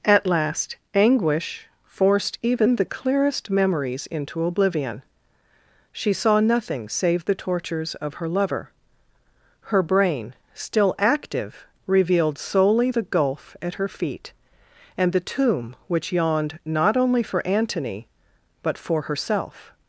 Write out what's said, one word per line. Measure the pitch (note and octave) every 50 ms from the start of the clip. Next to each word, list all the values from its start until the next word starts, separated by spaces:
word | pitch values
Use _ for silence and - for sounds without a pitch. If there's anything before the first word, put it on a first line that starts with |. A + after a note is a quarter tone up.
| -
At | G#3+ G#3 - -
last | F#3 F3+ D#3+ D3+ D3+ D#3+ - - - - _ _ _ -
anguish | G3 G3+ A#3 C4 A#3+ F#3+ D#3 D3 D#3+ - - - - - _ _ _ _
forced | _ _ - F#3+ G3 G3+ G3+ - - - -
even | - A#3 B3 A#3 A3 B3+ B3
the | A3+ F3+ -
clearest | - - - C4 C#4 C#4 C#4 C#4+ C#4 - _ -
memories | F#3+ G3 F#3+ F#3+ F3+ D3+ C#3 B2+ B2 C#3+ -
into | - E3 D#3 C#3+ - - E3 E3
oblivion: | F3 E3+ G#3 G3 F#3+ E3 D#3 C#3 B2 G#2 C3+ - _ _ _ _ _ _ _ _ _ _ _ _ _ _ _ _ _
she | _ - - G#3+
saw | G3 - - A3+ G#3+ G#3+
nothing | G#3+ A3 A#3 A#3+ A3+ - D3+ B2 G#2+ G#2+
save | - - - F3 E3+ F3 -
the | - G3
tortures | - - F#3+ F3+ F3 - - E3+ D#3+ D#3+ - -
of | - D3+ D3 C#3+
her | - E3+
lover; | D#3+ E3+ G3 G3+ F3 D3 G#2+ - - _ _ _ _ _ _ _ _ _ _ _ _ _ _ _ _ _ _ _
her | - A3 F#3+ F3
brain, | D#3+ F#3+ G3 G3 F#3 D#3 B2 G#2 A#2 B2 _ _ _ _
still | - - - - G#3+ G#3 F#3+ -
active, | - G3+ A3 C#4 D4 - - - C3 G#2+ G#2 - - - _ _ _ _
revealed | - F#3+ F#3+ F#3 D#3+ F3+ E3+ D#3+ D#3 C#3+ -
solely | - - - G3 F#3+ G3+ A3 A#3 B3
the | B3+ B3 A#3+
gulf | F#3 _ - E3+ D3 C3+ C#3 - - - - -
at | - F3 -
her | - G3 G3
feet, | - - F#3 D3 A2+ - - - _ _ _ _ _ _ _ _ _ - - - _
and | - F#3 F3+
the | E3+ F#3
tomb | - - - - C4+ B3+ F#3 B2+ A#2+ A2+ B2+ _ _
which | _ F3 E3 - - F#3
yawned | F3 E3 E3 D#3 D#3 D3+ D3 D#3 - _
not | D#3 D#3+ D#3 D#3 G3 A3
only | B3+ B3+ B3+ B3 B3
for | A3+ - - - -
Antony, | F3+ G3 G#3+ A3+ A3 - F3+ C#3 A#2 G2 G#2 A#2 _ _ _ _ _ _ _ _ _ _ _
but | - E3 C#3+
for | - - - E3+ D#3
herself. | C#3+ - D3 - - - G#3+ F#3+ G#2 - - - - - _ _ _